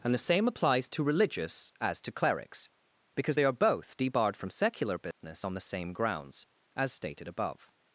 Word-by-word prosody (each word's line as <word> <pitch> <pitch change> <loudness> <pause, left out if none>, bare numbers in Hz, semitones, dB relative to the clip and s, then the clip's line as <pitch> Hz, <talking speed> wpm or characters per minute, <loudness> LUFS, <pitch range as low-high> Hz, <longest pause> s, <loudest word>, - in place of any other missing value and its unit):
And 120 - +3
the 125 - +1
same 185 +6 +5
applies 130 - +3
to 155 - -1
religious 150 - +2
as - - -1
to - - -5
clerics, - - 0 0.5
because 150 -1 +1
they 145 -2 +5
are 130 -3 +5
both - - 0
debarred 125 -6 +2
from 95 - -7
secular - - +1
business 80 +4 -7
on 95 -1 -3
the 95 - -5
same 90 -2 -3
grounds, 75 -10 -2 0.3
as 135 -1 +1
stated 75 - -5
above. - - -5
120 Hz, 180 wpm, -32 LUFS, 95-140 Hz, 0.5 s, same